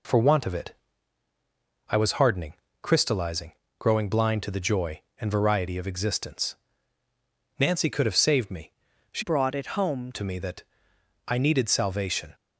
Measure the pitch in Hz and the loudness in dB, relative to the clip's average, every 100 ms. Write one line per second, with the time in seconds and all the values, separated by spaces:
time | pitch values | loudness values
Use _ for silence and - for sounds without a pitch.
0 | - 120 123 151 - 87 - - _ _ | 4 4 6 2 0 -6 -8 -18 _ _
1 | _ _ _ _ _ _ _ _ _ 110 | _ _ _ _ _ _ _ _ _ 2
2 | 107 - 135 92 78 - _ _ - 160 | 2 4 2 2 -8 -12 _ _ 0 0
3 | - 101 85 85 80 _ _ _ 113 110 | 2 -2 -2 -4 -10 _ _ _ 2 2
4 | 104 110 110 110 101 95 90 104 85 78 | 2 2 2 0 -2 -4 0 0 0 -6
5 | _ _ 110 101 104 104 90 90 90 90 | _ _ -2 2 2 2 0 -4 -4 -4
6 | 104 - 76 - - - _ _ _ _ | -2 -4 -8 -6 -6 -6 _ _ _ _
7 | _ _ _ _ _ - 143 180 151 - | _ _ _ _ _ -2 0 0 -2 0
8 | 117 - - 143 107 87 78 _ _ _ | 0 2 2 2 0 -8 -12 _ _ _
9 | _ - 214 151 131 139 - 202 185 131 | _ -10 -2 0 0 -2 -6 -2 -2 -2
10 | 123 - 101 92 92 - - _ _ _ | -6 -6 -4 -4 -6 -8 -18 _ _ _
11 | _ _ - 123 143 143 113 - 101 98 | _ _ -2 2 4 2 2 0 0 0
12 | 98 - 76 - _ | -2 -4 -8 -18 _